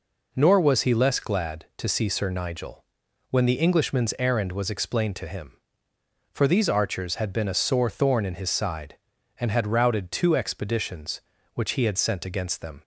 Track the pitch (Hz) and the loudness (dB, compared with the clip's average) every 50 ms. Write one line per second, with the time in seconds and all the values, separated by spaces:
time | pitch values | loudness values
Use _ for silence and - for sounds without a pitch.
0 | _ _ _ _ _ _ _ 127 139 170 202 196 165 147 135 - - 131 120 113 | _ _ _ _ _ _ _ 4 6 6 6 6 6 4 4 4 2 2 4 4
1 | 127 135 123 - - - 104 92 85 80 78 82 - _ _ - - 107 - - | 4 2 0 -2 -4 -2 -2 -2 -2 -4 -6 -8 -14 _ _ -6 -4 -4 -2 0
2 | 117 101 - - 104 92 92 92 90 87 85 - 78 65 - - _ _ _ _ | 0 -2 0 -2 -2 -2 -2 -2 -4 -4 -6 -8 -10 -12 -12 -14 _ _ _ _
3 | _ _ _ _ _ _ - 127 123 123 127 - 160 175 175 170 139 - - 127 | _ _ _ _ _ _ 2 4 4 4 2 2 2 4 4 2 2 2 0 0
4 | 120 110 - - 127 127 127 113 98 92 90 98 98 95 104 - - - - 113 | 0 0 -2 -2 0 0 2 0 0 -2 -2 -4 -4 -4 -4 -6 -4 -2 0 0
5 | 110 107 95 - 82 80 90 90 76 69 _ _ _ _ _ _ _ _ _ _ | 0 0 -2 -6 -8 -8 -8 -10 -10 -12 _ _ _ _ _ _ _ _ _ _
6 | _ _ _ _ _ _ _ - 143 135 165 214 208 170 107 104 104 - - - | _ _ _ _ _ _ _ 0 2 4 4 2 2 2 2 2 2 0 -2 -6
7 | 90 87 - - 110 104 92 117 107 101 92 - - - 135 127 123 113 - - | -4 -6 -4 -4 -4 -2 -2 -2 -2 0 -2 -2 0 0 2 2 2 0 0 0
8 | 139 139 131 117 104 95 87 92 95 90 - - 107 92 82 80 73 73 - _ | 2 2 2 2 0 -2 -4 -4 -4 -4 -2 -2 -2 -2 -4 -6 -8 -12 -16 _
9 | _ _ _ _ _ _ _ - 123 113 101 120 107 104 110 117 123 123 113 104 | _ _ _ _ _ _ _ -4 -2 0 0 0 0 2 2 2 4 4 2 0
10 | 95 90 - - - 175 160 131 107 - - - 107 101 117 113 - - 90 80 | -4 -4 -4 0 2 2 2 2 0 -4 -6 -6 -4 -2 -2 -2 -2 -6 -8 -10
11 | 73 - - - _ _ _ _ _ _ _ - 110 - - - 120 110 95 - | -10 -10 -10 -12 _ _ _ _ _ _ _ -4 -4 -2 0 0 0 0 0 0
12 | - - 104 87 - 95 92 95 92 92 - - - 80 73 71 _ | -2 -2 -2 -2 -4 -4 -4 -4 -4 -4 -6 -8 -8 -12 -12 -12 _